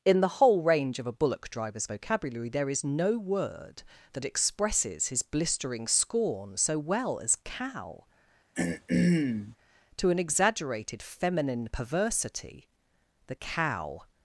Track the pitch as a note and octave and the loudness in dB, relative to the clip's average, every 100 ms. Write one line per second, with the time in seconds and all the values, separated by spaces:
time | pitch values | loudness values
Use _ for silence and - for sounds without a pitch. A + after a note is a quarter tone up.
0 | F#3+ F#3 F#3 - C4+ G3 D#3+ D#3 C3+ B2 | 6 6 4 8 8 8 4 4 2 -4
1 | B2 A2 D3 G#2 - A#2+ A2 G#2+ - G#2 | -8 0 0 0 -6 -8 -8 -6 -8 -8
2 | - A3 C#3+ A#2 A#2 C#3 C#3 C#3 C#3+ D3 | -2 -2 -2 -6 -4 -2 -2 -2 -2 0
3 | F#3 A#3 F#3+ G3 B2+ E2+ - - - - | 0 0 -2 -2 -2 -6 -14 -18 -20 -20
4 | - C3+ B2+ - - - G#3+ - A2 D#2 | -14 -10 -6 -2 -2 0 0 0 -2 -4
5 | - B2 - D3+ E3 - C3+ A#2 A2+ - | -4 -4 -2 -2 0 -2 -4 -6 0 0
6 | - A#3 G#3+ G2+ G2+ F#2+ - D#3 D3+ G#3 | 2 0 0 -2 -8 -2 0 0 0 -2
7 | A#3+ B2 A2+ - - - B3+ A3+ F2+ - | -2 -4 -2 -2 -4 -8 -8 -8 -12 -14
8 | _ _ _ _ _ - F3+ - - E3+ | _ _ _ _ _ -4 -4 -4 0 4
9 | F3 E3 C#3 A2 G#2 A#2 _ _ _ - | 6 6 4 0 -6 -16 _ _ _ 0
10 | F#3 F3 E3+ - G3+ A3 C#3+ A2 G#2+ A2+ | 2 2 0 2 2 2 -6 -6 -6 -12
11 | - - F3+ F3 C#3+ A#2+ A2+ - A#2 E3 | -14 -4 0 0 0 -2 -4 -6 -2 0
12 | A3 - A#2 - - - _ _ _ _ | 0 -2 -4 -8 -14 -18 _ _ _ _
13 | _ _ - B2+ - - D#3+ G2+ D2+ C#2 | _ _ -14 -10 -6 -2 0 -2 -6 -10
14 | - _ | -16 _